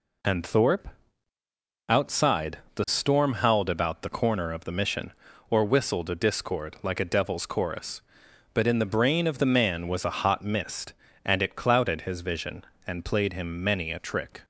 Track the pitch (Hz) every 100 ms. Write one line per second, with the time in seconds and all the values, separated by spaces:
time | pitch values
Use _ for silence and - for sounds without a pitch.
0 | _ _ 101 92 - 110 120 190 - -
1 | _ _ _ _ _ _ _ _ - 117
2 | - - 147 90 78 - - - 104 -
3 | - 143 143 117 120 110 95 85 85 80
4 | 98 - 117 104 82 82 - 90 101 -
5 | - - - - _ 110 104 135 - 92
6 | 85 85 110 - - 87 78 - 95 92
7 | 90 104 92 85 - - 87 78 - -
8 | _ - - _ _ - 110 120 101 110
9 | 123 165 170 135 131 127 107 85 87 90
10 | 92 - 98 98 104 107 - - - -
11 | _ _ - 95 95 - 123 120 120 80
12 | - 90 87 85 - 107 - _ - 87
13 | - 107 101 90 85 85 95 98 80 80
14 | - 98 73 -